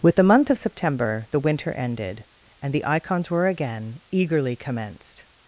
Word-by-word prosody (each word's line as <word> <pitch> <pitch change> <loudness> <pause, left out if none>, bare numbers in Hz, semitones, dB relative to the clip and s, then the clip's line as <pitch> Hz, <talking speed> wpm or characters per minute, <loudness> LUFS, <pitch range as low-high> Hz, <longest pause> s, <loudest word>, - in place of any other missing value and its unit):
With 170 0 +7
the 190 - +7
month 240 +10 +7
of 275 -5 +4
September 120 - -1
the 150 - +2
winter 150 -1 0
ended, 110 -5 -5 0.4
and 140 0 -4
the 150 - -1
icons 170 +4 0
were 175 +2 +3
again 120 -8 -5
eagerly 160 -9 +1
commenced. 115 -5 -7
150 Hz, 165 wpm, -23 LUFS, 120-175 Hz, 0.4 s, With